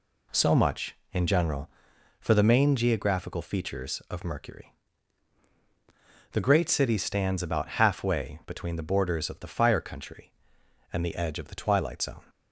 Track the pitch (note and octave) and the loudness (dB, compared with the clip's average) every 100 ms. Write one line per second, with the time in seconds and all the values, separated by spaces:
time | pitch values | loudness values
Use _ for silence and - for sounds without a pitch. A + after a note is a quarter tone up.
0 | _ _ _ - D#3 D3+ D#2 - - - | _ _ _ -2 4 6 4 2 -8 -12
1 | _ F#2 E2+ F#2+ E2 C#2+ D2+ _ _ _ | _ -2 2 2 2 -2 -6 _ _ _
2 | _ _ - G#2 G#2 B2 C#3+ C3 A#2+ A2 | _ _ 2 4 6 6 4 2 2 2
3 | G#2 F#2 - F2 - G2 - C2+ C2+ - | 0 0 -2 -8 -4 -4 -4 -8 -8 -10
4 | _ F2 F2 D2 - - - _ _ _ | _ -6 -6 -6 -10 -16 -20 _ _ _
5 | _ _ _ _ _ _ _ _ _ _ | _ _ _ _ _ _ _ _ _ _
6 | _ - _ A2 G2 D3+ E3+ - B2+ G#2+ | _ -20 _ -2 2 2 2 0 2 0
7 | - G2+ F#2+ F#2 E2+ D#2+ - - G#2+ - | -2 -2 0 -2 -2 -2 -4 2 2 2
8 | G2 D#2 C2 D2+ - - E2+ E2+ D#2 G2 | -2 -2 -2 -10 -10 -6 -4 -4 0 0
9 | F2+ E2 - - - - A#2+ F#2+ - C2+ | 2 -2 -4 -8 -10 0 2 2 -2 -12
10 | - - - _ _ _ _ _ _ E2+ | -12 -16 -20 _ _ _ _ _ _ -2
11 | E2+ - E2 D2+ D2+ - - G2+ C2+ A#1+ | -2 -2 -4 -4 -10 -6 0 0 0 -6
12 | - - - _ _ | -8 -8 -20 _ _